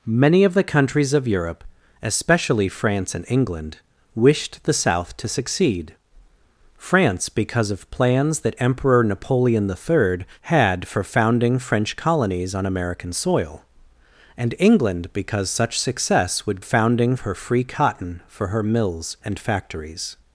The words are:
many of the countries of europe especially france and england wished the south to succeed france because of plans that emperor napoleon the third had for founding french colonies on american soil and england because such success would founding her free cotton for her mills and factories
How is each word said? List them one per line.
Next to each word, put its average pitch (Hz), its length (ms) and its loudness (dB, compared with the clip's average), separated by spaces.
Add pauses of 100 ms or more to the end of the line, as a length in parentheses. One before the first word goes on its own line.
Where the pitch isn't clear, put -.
many 143 380 4
of 185 120 2
the 190 80 4
countries 143 500 2
of 139 140 2
europe 85 360 -2 (380)
especially 113 680 0
france 101 440 -2
and 87 140 -8
england 87 500 -2 (380)
wished - 480 2
the 156 100 0
south 87 440 0
to - 100 -10
succeed 104 680 -2 (840)
france 143 540 0
because 110 400 -2
of 101 220 -8
plans 135 480 0
that 110 200 -2
emperor 127 440 2
napoleon 113 640 0
the 90 80 -2
third 92 480 0 (200)
had 95 440 0
for 101 160 -4
founding 120 540 2
french 107 400 -2
colonies 98 580 -2
on 95 100 -2
american 90 460 -4
soil 90 540 -2 (720)
and 117 200 -4
england 117 540 2
because 98 380 -4
such - 280 -2
success - 680 -2
would 98 160 -4
founding 120 600 2
her 95 140 -6
free 123 280 -2
cotton 98 640 -4
for - 200 -6
her 107 160 -2
mills 104 600 -2
and 101 160 -6
factories 80 760 -6 (180)